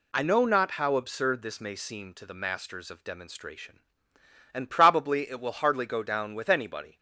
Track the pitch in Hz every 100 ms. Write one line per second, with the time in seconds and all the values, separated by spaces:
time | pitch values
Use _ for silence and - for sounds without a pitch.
0 | _ 131 151 220 247 202 185 - 143 135
1 | 127 - 131 127 110 - 107 98 - 110
2 | 95 90 95 92 95 92 - 92 87 87
3 | - 87 85 - 78 78 - - _ _
4 | _ _ _ - - 127 127 - 165 160
5 | 139 143 139 127 123 - 147 135 120 117
6 | 110 107 107 107 110 175 104 76 76 _